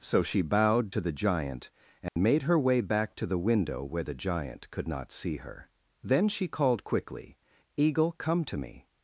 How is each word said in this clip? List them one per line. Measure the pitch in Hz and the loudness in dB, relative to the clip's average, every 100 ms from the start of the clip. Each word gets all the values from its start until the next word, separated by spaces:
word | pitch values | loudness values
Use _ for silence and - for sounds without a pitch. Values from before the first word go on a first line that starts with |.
So | - 101 | 2 2
she | 87 104 | 2 0
bowed | 80 104 107 113 110 | 2 4 4 2 0
to | 110 | -2
the | 85 | -2
giant, | 71 101 87 69 64 - _ _ _ | 0 0 0 -2 -6 -12 _ _ _
and | - - | -6 2
made | 101 151 | 4 4
her | 135 170 | 4 2
way | 127 127 | 4 2
back | 95 107 107 | 2 0 -2
to | - | -4
the | 95 90 | -2 0
window | 92 113 78 64 | 4 2 2 -2
where | 69 82 | -4 -4
the | 71 | -4
giant | 67 92 85 69 57 - | -4 -2 -2 -4 -10 -10
could | - 80 | -6 -4
not | 71 65 | -4 -6
see | - 87 73 | -6 -4 -4
her. | 71 50 - _ _ _ | -8 -14 -18 _ _ _
Then | 98 135 208 | 0 2 2
she | - 180 | -2 -6
called | - 139 117 | 0 2 2
quickly: | - 107 - 62 - - _ _ _ | 0 -2 -2 -12 -12 -20 _ _ _
'Eagle, | - 151 147 165 | 0 2 2 0
come | - 156 170 | -2 0 0
to | 151 | 0
me! | 73 60 55 _ _ | -4 -6 -12 _ _